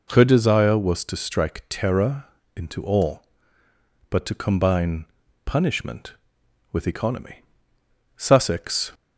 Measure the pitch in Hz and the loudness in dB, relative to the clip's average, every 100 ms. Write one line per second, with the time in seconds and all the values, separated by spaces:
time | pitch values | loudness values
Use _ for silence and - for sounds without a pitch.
0 | _ 123 123 131 110 107 104 107 95 85 | _ 4 6 6 4 4 4 2 0 -2
1 | - 92 - - 80 - _ - 98 95 | -6 -10 -6 -4 -4 -6 _ -6 0 0
2 | 110 139 - _ _ - 82 - 95 101 | 0 -4 -12 _ _ -14 -10 -10 -2 0
3 | 80 69 _ _ _ _ _ _ _ _ | 0 -4 _ _ _ _ _ _ _ _
4 | _ 95 - - - 95 92 90 85 82 | _ -4 -4 -6 -2 0 2 0 -2 -6
5 | 80 _ _ _ - 135 175 - - 60 | -10 _ _ _ -6 -2 -2 -4 -10 -14
6 | - - _ _ _ _ _ 82 - - | -16 -20 _ _ _ _ _ -4 -4 -4
7 | 113 131 - - _ _ _ _ _ _ | -6 -6 -14 -20 _ _ _ _ _ _
8 | _ _ - 135 - 85 - - - - | _ _ 4 4 4 -6 -6 -8 -8 -14
9 | _ | _